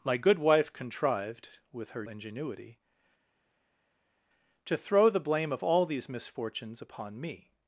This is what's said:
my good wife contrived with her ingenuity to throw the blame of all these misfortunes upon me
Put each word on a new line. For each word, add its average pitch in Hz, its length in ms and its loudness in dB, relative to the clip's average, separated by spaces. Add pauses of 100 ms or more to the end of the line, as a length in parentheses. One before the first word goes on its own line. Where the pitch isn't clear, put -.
my 127 140 0
good 175 220 4
wife 156 340 4
contrived 117 840 -4 (120)
with 113 200 -10
her 113 180 -8
ingenuity 110 720 -12 (1900)
to 165 100 0
throw 208 320 6
the 196 120 2
blame 151 300 0
of 127 120 -2
all 175 240 4
these 139 240 -6
misfortunes 113 720 -8
upon 107 360 -12
me 135 340 -12 (140)